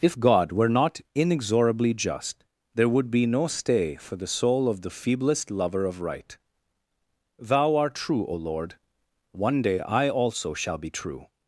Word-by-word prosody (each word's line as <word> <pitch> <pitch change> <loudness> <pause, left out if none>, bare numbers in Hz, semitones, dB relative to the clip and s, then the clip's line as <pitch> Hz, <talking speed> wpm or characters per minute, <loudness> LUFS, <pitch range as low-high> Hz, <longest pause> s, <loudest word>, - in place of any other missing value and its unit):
If 170 -6 +3
God 120 -8 +5
were 115 +5 +3
not 130 +8 +2
inexorably 120 -7 +2
just, 110 -1 -4 0.3
there 115 +1 +4
would 125 0 +1
be 120 0 +3
no 130 +8 +1
stay 155 - 0
for - - -11
the - - -9
soul 125 +2 +2
of 105 -6 -1
the - - -8
feeblest 135 +3 -1
lover 95 -1 -2
of 90 -1 -5
right: 85 - -8 1.0
'thou 140 +6 +2
art 150 -1 +1
true, - - -2
O - - -5
Lord: 80 -1 -6 0.6
one 130 +9 0
day 95 -6 +1
I 140 - +1
also 120 -5 -1
shall - - -4
be - - -10
true!' - - -9
120 Hz, 165 wpm, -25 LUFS, 100-135 Hz, 1.0 s, God